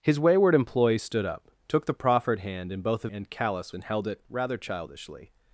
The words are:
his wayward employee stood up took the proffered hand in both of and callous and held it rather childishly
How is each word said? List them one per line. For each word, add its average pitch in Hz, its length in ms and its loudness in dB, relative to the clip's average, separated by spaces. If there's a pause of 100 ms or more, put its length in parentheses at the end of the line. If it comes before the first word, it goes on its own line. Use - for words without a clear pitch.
his 147 160 2
wayward 175 360 6
employee 120 420 4
stood 110 300 -4
up 82 260 -8 (160)
took 156 180 0
the 147 80 -2
proffered 123 460 2
hand 92 320 -8
in 95 100 -6
both 110 220 -2
of 113 80 -8
and 104 220 -10
callous 98 440 -4
and 92 80 -12
held 107 240 -4
it 101 140 -6 (100)
rather 127 260 -4
childishly 85 760 -12 (240)